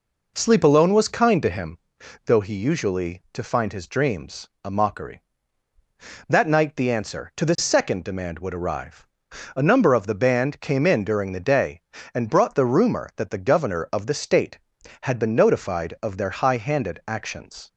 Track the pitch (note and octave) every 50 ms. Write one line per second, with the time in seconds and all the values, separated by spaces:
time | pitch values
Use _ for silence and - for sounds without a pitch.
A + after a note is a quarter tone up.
0 | _ _ _ _ _ _ _ - - A3+ A#3 G3 - D3+ C#3+ D3+ E3 F3+ G3+ A3
1 | G#3+ - - - A#3+ A#3+ A3 D3+ A2+ G#2 F2 G2+ F2 D#2 F2 _ _ _ _ _
2 | - - - - _ - B2 A2 G2 F#2+ G#2+ F#2+ G2+ C#3 E3+ D3 - G2+ F#2 F#2
3 | F2+ F2 F2+ - _ _ - - A#2+ - - B2 A2+ G2+ - G2 E2+ _ - B2+
4 | D3 C#3+ G#2 D#2+ C2+ C2 - - - _ _ _ - - G2 G2+ G#2 G2+ - -
5 | D#2 B1+ - - _ _ _ _ _ _ _ _ _ _ _ _ _ _ _ _
6 | - - - - - - C#3 G3 A#3+ D#3+ D3+ D#3 D#3 D3 _ - B2+ B2 A#2+ A2
7 | G#2 - - C3+ B2 - _ - E3+ D3+ F3 - - - - C#4+ - - A#2 F#2
8 | E2+ G#2 F#2 F#2 F2+ F2 E2 E2+ F#2 F#2 F2 F2 F2 F2 D2+ C#2 C2+ D#2+ - -
9 | _ _ _ _ _ _ - - - - - C#3 C#3 E3 A#3 C#4 A3 D3+ B2+ A2+
10 | G2 G#2+ G#2+ F#2+ B2 B2+ B2+ B2 B2+ C#3+ C#3+ _ - - C#3 C3+ C#3+ F#3 F3 A2+
11 | G2+ G#2+ G#2+ G#2 G2 F#2+ F#2 F#2 F2+ C3+ C#3 C3 G2 D2 D2+ - _ _ _ -
12 | - - _ B2+ A#2+ G#2+ D3 F3 A#3 A#3 - - C3 A#2+ B2 D#3+ A#3+ A#3 B2+ D#2+
13 | - - _ - A2+ - - G2+ F#2+ B2+ C#3+ E3+ D3+ G#2+ F2+ E2 D#2+ - - G#2+
14 | G2+ A#2+ D3 - - _ F#3+ D#3 G2 - - _ _ _ _ _ - - - _
15 | - C#3 B2+ G#2+ A#2 A2 A2 C3+ G3 A3+ D#3+ - - - F#2 E2+ E2 E2 - _
16 | - A2 F#2 F#2 G2+ F#2+ - - - C3 B2+ A#2+ G2+ C#3+ D3+ D3 A#2 F2+ E2 -
17 | _ - A2+ A2 - - - - - - - - - _ _